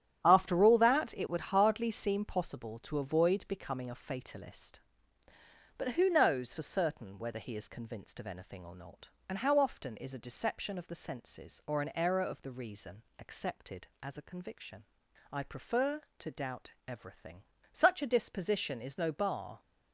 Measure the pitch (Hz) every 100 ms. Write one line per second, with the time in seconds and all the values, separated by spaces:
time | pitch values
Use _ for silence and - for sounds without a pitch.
0 | _ _ 170 180 - 175 208 233 233 285
1 | - - 180 165 - 196 214 214 233 -
2 | 208 202 208 185 - 156 113 113 - 151
3 | 139 156 170 190 - 190 - 131 123 120
4 | - 131 - 104 95 - - - _ _
5 | _ _ _ - - - - - 254 240
6 | 381 330 214 131 123 - 147 - 165 -
7 | 98 95 117 113 113 107 - - 113 110
8 | 101 - 107 90 90 92 87 90 87 -
9 | - _ - 185 269 285 277 - 135 110
10 | 131 131 123 - 220 - - 190 - 170
11 | - 127 - - 73 - - 147 143 -
12 | 170 185 180 143 139 123 117 101 - 98
13 | _ - - - 190 - - 90 - _
14 | 135 143 - 180 185 - - 98 104 _
15 | _ _ _ 143 135 - - 240 277 302
16 | _ _ 160 - 135 127 - _ - 120
17 | 92 - - 87 _ _ _ - 359 -
18 | 262 240 - - 175 202 - 123 127 160
19 | 165 151 202 123 98 104 _ _ _